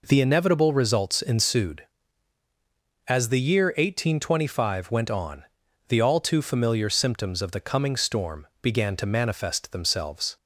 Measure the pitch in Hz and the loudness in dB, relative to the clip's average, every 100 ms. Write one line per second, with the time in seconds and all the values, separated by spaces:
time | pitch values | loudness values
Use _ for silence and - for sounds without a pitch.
0 | - 139 131 156 185 160 156 139 113 113 | 4 4 6 4 4 4 4 4 2 2
1 | 98 - - 113 - 127 92 73 - _ | 0 -2 0 0 2 0 -2 -6 -18 _
2 | _ _ _ _ _ _ _ _ _ _ | _ _ _ _ _ _ _ _ _ _
3 | - 127 117 131 131 190 185 151 180 185 | -2 0 2 0 2 2 2 0 -2 0
4 | 165 156 - 165 151 - 110 95 90 117 | -2 -2 0 0 0 -2 -2 -2 -2 -2
5 | 113 101 82 71 - _ _ _ _ 117 | 0 -4 -4 -10 -18 _ _ _ _ 2
6 | 120 165 - 160 - 123 117 113 104 - | 4 2 0 -2 0 0 0 0 0 0
7 | 127 117 98 90 95 90 - 135 139 131 | 0 -2 -4 -4 -6 -6 -2 -2 -2 -2
8 | - 110 87 76 73 _ 123 113 101 92 | -2 -2 -4 -8 -16 _ -2 0 -2 -2
9 | 101 110 120 - 92 - - 92 85 92 | -2 0 -2 -4 -6 -6 -8 -6 -2 -2
10 | 76 76 - - | -6 -8 -10 -8